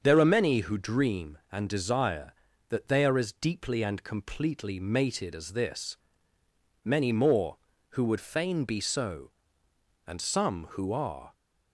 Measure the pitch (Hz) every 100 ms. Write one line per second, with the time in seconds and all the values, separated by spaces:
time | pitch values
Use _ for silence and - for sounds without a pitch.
0 | 139 156 156 220 175 120 101 104 92 120
1 | 135 95 78 78 _ 98 101 104 92 123
2 | 120 80 - _ _ _ _ 113 - 139
3 | 143 131 107 - 156 170 - 117 104 101
4 | - 107 - - 156 143 101 95 95 120
5 | 135 - 90 80 82 107 104 - - -
6 | _ _ _ _ _ _ _ _ 107 147
7 | 127 113 147 117 82 - _ _ _ -
8 | 117 110 - 156 180 175 127 107 - -
9 | 113 78 67 _ _ _ _ _ _ _
10 | - 87 - 196 202 90 80 - 95 123
11 | 127 69 - _ _ _ _